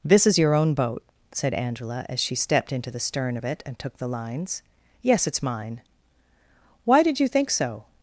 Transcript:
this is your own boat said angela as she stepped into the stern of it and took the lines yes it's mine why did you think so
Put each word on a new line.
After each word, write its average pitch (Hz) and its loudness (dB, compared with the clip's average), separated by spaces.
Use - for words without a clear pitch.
this 190 6
is 208 4
your 156 4
own 156 4
boat 123 -2
said - -4
angela 120 -6
as 127 -6
she - -4
stepped - 0
into 127 -6
the 120 -8
stern 127 -4
of 117 -6
it 131 -6
and 127 -10
took - -10
the 127 -6
lines 120 -6
yes 247 2
it's - -4
mine 117 -6
why 269 6
did 320 0
you 277 2
think 277 0
so 113 -4